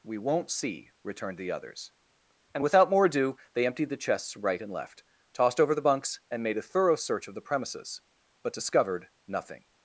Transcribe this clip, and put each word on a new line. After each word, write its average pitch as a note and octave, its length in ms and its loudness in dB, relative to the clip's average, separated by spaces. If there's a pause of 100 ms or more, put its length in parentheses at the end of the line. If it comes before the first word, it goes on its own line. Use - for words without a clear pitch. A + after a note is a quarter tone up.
"We A2 140 -8
won't C#3+ 340 -2
see," F#2 400 -6 (120)
returned G2 340 -8
the F2+ 140 -6
others. - 400 -10 (600)
And C#3+ 100 -2
without F3 280 6
more G3 140 6
ado, C3+ 320 2 (180)
they B2 120 2
emptied B2+ 240 -2
the C#3 60 -4
chests - 400 -2
right G2 240 -2
and G#2 120 -10
left; - 320 -10 (280)
tossed B2 280 2
over D3+ 140 4
the D3 80 -4
bunks C#3 380 0 (100)
and A#2 120 -4
made A2 160 -2
a G#2 40 -4
thorough F3+ 340 2
search - 320 -6
of G2 60 -16
the G#2+ 60 -10
premises; - 600 -8 (400)
but A#2 100 -4
discovered G2 560 0 (180)
nothing. F2+ 380 -8 (200)